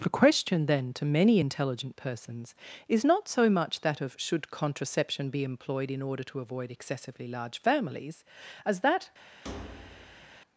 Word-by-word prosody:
The -, -, 0 dB
question, 245 Hz, -, +5 dB
then, 135 Hz, -4 st, +1 dB
to 145 Hz, -, -5 dB
many 185 Hz, +9 st, +6 dB
intelligent 135 Hz, -, -1 dB
persons 120 Hz, -1 st, -9 dB, 0.3 s
is 225 Hz, +1 st, +2 dB
not 350 Hz, +7 st, +5 dB
so 235 Hz, -3 st, +5 dB
much 170 Hz, -6 st, +1 dB
that 155 Hz, -2 st, 0 dB
of 135 Hz, -3 st, -6 dB
"Should 165 Hz, -4 st, -3 dB
contraception 140 Hz, -1 st, -2 dB
be 140 Hz, -1 st, -2 dB
employed 135 Hz, +1 st, -5 dB
in 135 Hz, 0 st, -5 dB
order 135 Hz, -1 st, -4 dB
to 140 Hz, -2 st, -8 dB
avoid 125 Hz, 0 st, -8 dB
excessively 130 Hz, 0 st, -10 dB
large 120 Hz, -1 st, -8 dB
families?" 225 Hz, -, -1 dB, 0.4 s
as 205 Hz, -3 st, 0 dB
that 365 Hz, -, +3 dB
140 Hz, 150 wpm, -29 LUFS, 130-180 Hz, 0.4 s, many